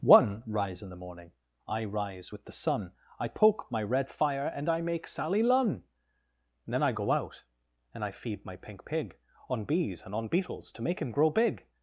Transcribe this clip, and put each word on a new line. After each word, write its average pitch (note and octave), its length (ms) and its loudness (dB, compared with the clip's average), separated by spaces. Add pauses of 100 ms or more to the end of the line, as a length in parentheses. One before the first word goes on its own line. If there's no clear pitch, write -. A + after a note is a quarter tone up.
'One A#2 460 8
rise G2+ 340 -2
in G2 80 -8
the F#2 60 -8
morning, F2 340 -10 (380)
I A2 180 -2
rise G2+ 480 -4
with - 140 -10
the - 80 -8
sun, A#2 400 -2 (260)
I A#2+ 80 -2
poke - 420 2
my A2 140 0
red B2+ 260 0
fire C#3+ 360 -2
and D3 240 -2
I E3 120 0
make E3+ 280 -2
Sally F3+ 340 0
Lunn! A#3+ 400 2 (800)
And A#2 80 -6
then C3 80 0
I C#3 120 2
go A2 180 -2
out C3 320 -2 (500)
and A2 120 -4
I G2+ 60 -4
feed G#2 340 -6
my A2 100 -6
pink G#2 300 -14
pig C#3+ 320 -4 (320)
On A2+ 160 -2
bees C3+ 380 -2
and G2 120 -8
on A2+ 140 -2
beetles - 440 -2
to - 80 -10
make D3+ 200 -2
him B2 100 -2
grow D3 200 4
big! F#3 360 0 (160)